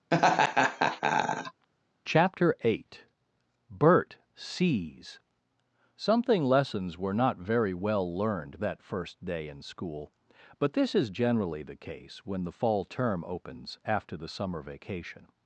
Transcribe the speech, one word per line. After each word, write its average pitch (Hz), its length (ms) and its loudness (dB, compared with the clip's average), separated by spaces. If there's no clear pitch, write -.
CHAPTER 175 540 4
eight - 420 -2
BERT 139 460 4
SEES 92 840 -2
SOMETHING 220 480 2
LESSONS 110 520 2
were 95 160 -2
not 120 240 2
very 98 380 0
well 92 420 0
learned 87 440 -2
that 95 200 -4
first - 440 -8
day 82 240 -6
in 71 120 -14
school, 76 520 -10
but 143 140 0
this 277 200 0
is 117 160 2
generally 98 540 0
the 69 100 -12
case - 500 -14
when 92 200 -4
the 85 80 -6
Fall 104 320 0
term 104 420 -4
opens - 580 -10
after 101 320 -4
the 80 120 -10
Summer 90 320 -6
vacation. 71 680 -12